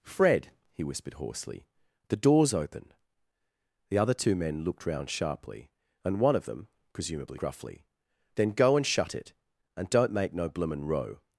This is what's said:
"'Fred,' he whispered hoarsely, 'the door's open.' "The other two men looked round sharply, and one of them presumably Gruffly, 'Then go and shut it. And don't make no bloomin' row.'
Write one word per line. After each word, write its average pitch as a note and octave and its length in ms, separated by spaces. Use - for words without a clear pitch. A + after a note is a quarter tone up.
"'Fred,' D#3 480
he - 120
whispered - 320
hoarsely, A1 500
'the - 80
door's C#3 380
open.' - 400
"The G2 80
other G#2+ 160
two G#2+ 220
men D#2+ 280
looked E2+ 220
round C#2+ 240
sharply, B1 640
and G2 160
one C3+ 160
of F#2 100
them B1+ 220
presumably D#2 460
Gruffly, A#1+ 480
'Then G#2+ 160
go C3 240
and C#3+ 100
shut - 300
it. - 180
And F2+ 140
don't B2 220
make G2 220
no E2+ 160
bloomin' D2+ 360
row.' C2+ 340